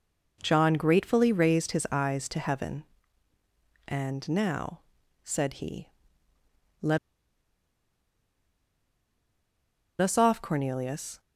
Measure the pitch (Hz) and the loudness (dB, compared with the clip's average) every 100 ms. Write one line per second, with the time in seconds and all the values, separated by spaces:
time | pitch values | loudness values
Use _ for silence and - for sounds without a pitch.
0 | _ _ _ _ - 156 160 156 156 175 | _ _ _ _ 0 4 4 4 4 4
1 | - 233 240 196 165 165 - 165 - 143 | 4 2 4 4 4 4 0 -4 -2 -2
2 | 139 139 - 156 156 139 - 143 - _ | -2 -2 -4 -6 -4 -4 -4 -8 -12 _
3 | _ _ _ _ _ _ _ _ - 139 | _ _ _ _ _ _ _ _ -8 -6
4 | 135 135 135 170 214 143 - 170 _ _ | -4 -6 -2 0 0 -2 -6 -12 _ _
5 | _ _ - - 139 - - - - _ | _ _ -6 -2 -2 -4 -10 -10 -14 _
6 | _ _ _ _ _ _ _ _ 156 156 | _ _ _ _ _ _ _ _ 0 0
7 | _ _ _ _ _ _ _ _ _ _ | _ _ _ _ _ _ _ _ _ _
8 | _ _ _ _ _ _ _ _ _ _ | _ _ _ _ _ _ _ _ _ _
9 | _ _ _ _ _ _ _ _ _ - | _ _ _ _ _ _ _ _ _ -2
10 | 185 - 226 220 - 147 135 131 127 151 | 0 4 4 2 -2 -2 -2 -2 -4 -6
11 | - - _ | -10 -16 _